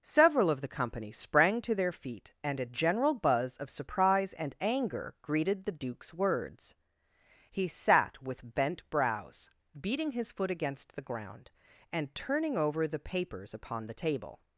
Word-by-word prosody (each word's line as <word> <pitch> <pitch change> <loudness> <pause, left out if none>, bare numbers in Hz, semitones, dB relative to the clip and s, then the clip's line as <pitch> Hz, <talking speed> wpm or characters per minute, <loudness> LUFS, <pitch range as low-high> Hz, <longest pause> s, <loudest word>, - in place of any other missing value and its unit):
Several 300 - +7
of 145 -3 +1
the 140 - -5
company 115 -4 -5
sprang 165 - +5
to 230 -1 0
their 185 -3 +1
feet, 125 - -11
and 140 -2 -2
a 130 - -2
general 170 - +2
buzz 125 - +2
of 140 -1 -8
surprise 190 +7 +3
and 150 -5 -6
anger 235 +3 -2
greeted 175 +6 0
the 210 - -3
Duke's 135 +1 -8
words. 195 +2 -1 0.8
He 190 -2 -1
sat 155 - +4
with 125 -3 -9
bent 145 +5 -1
brows, - - 0 0.3
beating 280 - -1
his 235 -2 +1
foot 190 -1 -3
against 150 -6 -3
the 145 - -7
ground, 115 -7 -10 0.4
and 150 -4 -3
turning 295 +1 -1
over 155 +1 +1
the 155 -1 -5
papers 150 - -4
upon 110 0 -7
the 115 - -10
table. 140 - -4
160 Hz, 160 wpm, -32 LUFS, 130-195 Hz, 0.8 s, Several